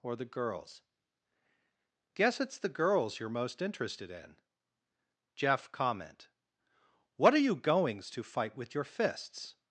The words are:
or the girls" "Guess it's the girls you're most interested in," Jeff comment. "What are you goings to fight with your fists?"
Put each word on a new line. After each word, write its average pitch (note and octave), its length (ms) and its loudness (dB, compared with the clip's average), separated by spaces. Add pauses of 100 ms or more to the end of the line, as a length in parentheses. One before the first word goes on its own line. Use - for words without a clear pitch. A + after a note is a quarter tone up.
or A#2+ 140 -4
the A#2+ 100 -8
girls" A#2 560 -6 (1300)
"Guess A#3 260 2
it's - 200 -4
the G3 100 -4
girls D#3+ 500 0
you're A2 100 -6
most A#2+ 320 -4
interested A#2+ 480 -6
in," E2 280 -16 (960)
Jeff C#3 360 2
comment. G#2+ 580 -4 (880)
"What F#3+ 180 8
are D4+ 60 6
you C4+ 160 4
goings C#3+ 560 2
to A#2+ 120 -6
fight A2+ 320 -4
with B2 180 -10
your D3 100 -2
fists?" - 720 -4 (140)